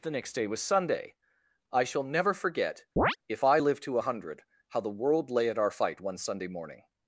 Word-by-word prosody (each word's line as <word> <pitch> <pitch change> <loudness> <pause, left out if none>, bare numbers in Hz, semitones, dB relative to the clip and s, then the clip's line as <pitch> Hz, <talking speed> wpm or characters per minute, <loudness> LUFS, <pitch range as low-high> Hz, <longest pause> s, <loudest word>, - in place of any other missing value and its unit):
"The 160 - -4
next 150 - -5
day 110 - -1
was 110 +2 -3
Sunday. 440 - +1 0.6
I 125 - +4
shall 125 +3 -2
never 170 +9 +2
forget, 185 -2 -2 0.4
if 110 +4 -6
I 135 +2 +8
live 145 -3 +3
to - - -2
a - - +4
hundred, - - -5 0.3
how - - -1
the - - -5
world 140 +7 +1
lay 120 -1 +2
at 115 - -5
our 105 -1 +3
fight - - -2
one 95 -2 -6
Sunday 95 0 -5
morning. 85 -4 -12
135 Hz, 210 wpm, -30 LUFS, 105-160 Hz, 0.6 s, I